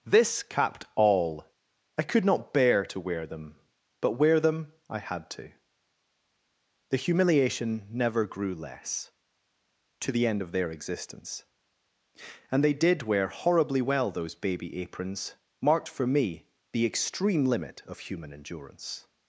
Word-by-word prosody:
This 445 +3 +6
capped - - -1
all! 90 -7 +4 0.5
I 155 - +1
could 220 +7 +2
not 195 - +2
bear 125 -7 +6
to 95 - -8
wear 85 -3 -4
them, 80 -1 -12 0.4
but - - +1
wear 155 +6 +5
them 160 -1 0 0.2
I 110 - -4
had 90 -5 -7
to. - - -11 1.4
The 130 - +1
humiliation 135 - +2
never 115 -1 +1
grew 95 -1 -5
less. 80 -6 -6 0.9
To 135 - -2
the 120 0 +3
end 105 -3 0
of 85 - -12
their 90 -3 -1
existence, 80 -2 -8 1.1
and 135 +2 +3
they 150 -1 +4
did 170 +2 +4
wear 100 -4 +1
horribly 155 - +2
well, 135 0 +1
those 80 0 -6
"baby" 90 -3 -4
aprons 90 +1 -6 0.2
marked 160 +3 +3
for 160 -4 -3
me 125 - 0 0.2
the 115 -1 +1
extreme 170 - +1
limit 120 - -1
of - - -12
human 75 -3 -9
endurance. 75 0 -11
115 Hz, 140 wpm, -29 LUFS, 90-145 Hz, 1.4 s, This